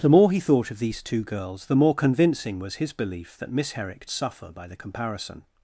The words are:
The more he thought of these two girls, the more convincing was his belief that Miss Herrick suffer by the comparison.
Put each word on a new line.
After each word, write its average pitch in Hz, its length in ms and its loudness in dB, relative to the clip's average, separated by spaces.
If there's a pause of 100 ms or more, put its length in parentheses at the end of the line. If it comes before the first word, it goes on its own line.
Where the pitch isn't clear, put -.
The 151 80 4
more 185 220 10
he 190 80 0
thought 135 320 2
of 107 80 -10
these 110 240 -4
two 113 200 -2
girls, 98 440 -10
the 139 80 0
more 151 180 6
convincing 135 640 0
was 95 200 -10
his 151 140 -6
belief 90 460 -10
that - 140 -12
Miss 143 220 -4
Herrick 98 360 -10
suffer - 400 -8
by 87 160 -16
the 90 100 -16
comparison. 101 680 -10 (200)